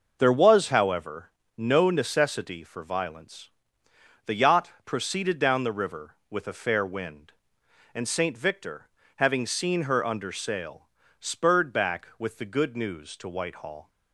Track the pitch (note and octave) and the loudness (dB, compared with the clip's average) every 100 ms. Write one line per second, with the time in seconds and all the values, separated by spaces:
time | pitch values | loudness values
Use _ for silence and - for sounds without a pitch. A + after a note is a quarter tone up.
0 | _ _ B2+ B2+ G3 G#3+ - B2+ G2+ F2 | _ _ 4 8 8 8 6 2 2 -2
1 | D#2+ D#2 - _ _ - A#2 C#3+ F#3 E3+ | -6 -14 -16 _ _ -6 2 4 4 2
2 | A#2+ D#3 D3 - F#2+ E2+ D#2+ F2+ D#2+ F#2 | 0 0 0 -2 -10 -14 -14 -16 -6 -4
3 | F2+ D#2+ D#2 - - _ _ _ _ _ | -4 -10 -20 -20 -20 _ _ _ _ _
4 | _ _ - G#2+ C3 E3+ - - - B2+ | _ _ -8 4 6 6 2 -20 -6 -6
5 | - F#3+ F#3 D#3 C#3 C3 A#2+ G2+ F#2+ E2 | -4 -2 -2 0 2 2 0 -2 -4 -6
6 | D#2 _ _ G#2 G2+ - B2 A2 G2 F#2+ | -16 _ _ -8 -8 -6 0 0 0 -6
7 | F2 D2+ D2 _ _ _ _ _ _ A#2 | -10 -14 -20 _ _ _ _ _ _ -8
8 | A#2+ - E3 A2+ F3 F#3+ - D2 _ _ | -4 0 -2 0 -4 -4 -12 -14 _ _
9 | _ - C#3 C3 A#2+ - F3+ F3 C#3 B2+ | _ 0 0 0 -4 -4 -2 -2 0 0
10 | A#2 A2 F#2+ - - G2+ E2 D2 _ _ | 0 -4 -8 -8 -6 -6 -8 -14 _ _
11 | _ _ - - E3 F3+ D#3 A2 F#2+ F2 | _ _ -12 0 2 2 2 0 0 -2
12 | - _ A2+ - G#2 C3 D3+ A#2 A2 E2 | -10 _ -8 -6 -4 -2 -2 -2 -6 -6
13 | D2+ - G2 F2 F2 D#2+ D#2 D2+ - _ | -12 -14 -8 -6 -6 -8 -14 -14 -18 _
14 | _ | _